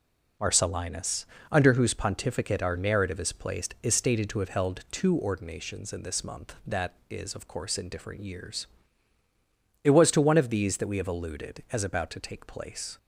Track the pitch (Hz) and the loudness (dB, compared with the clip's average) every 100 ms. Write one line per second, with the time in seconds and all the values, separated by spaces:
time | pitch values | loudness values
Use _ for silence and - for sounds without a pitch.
0 | _ _ _ _ 101 - 90 90 87 85 | _ _ _ _ 2 4 2 -2 -6 -6
1 | - - - - - 156 135 123 117 - | -6 -6 -8 -20 0 6 6 6 2 2
2 | 104 95 107 - - 98 92 87 98 107 | -2 0 -2 -2 -2 -2 0 0 2 2
3 | 92 92 87 - - 92 - - 127 - | 2 0 -6 -6 -6 -6 -8 -6 0 0
4 | 135 113 104 110 - 101 92 92 - - | 2 0 0 -2 -2 0 -2 -4 -10 0
5 | 185 170 104 92 82 85 - 101 98 95 | 2 2 0 -4 -6 -10 -10 -10 -10 -8
6 | 92 - - - - - - 101 90 _ | -6 -6 -6 -12 -14 -16 -6 -4 -4 _
7 | _ 101 90 101 - - 90 - 90 82 | _ -10 -8 -10 -10 -8 -4 -6 -6 -10
8 | - - 101 90 90 - - _ _ _ | -10 -10 -10 -10 -10 -10 -12 _ _ _
9 | _ _ _ _ _ _ _ _ 147 143 | _ _ _ _ _ _ _ _ 6 8
10 | 160 165 147 160 123 110 101 - 101 101 | 8 6 6 6 4 2 2 0 -2 -2
11 | 92 87 85 73 62 - - 120 98 90 | -2 -4 -6 -8 -10 -12 -6 -4 -2 -2
12 | 82 - - - - - - - - - | -4 -8 -12 -14 -12 -12 -12 -10 -12 -12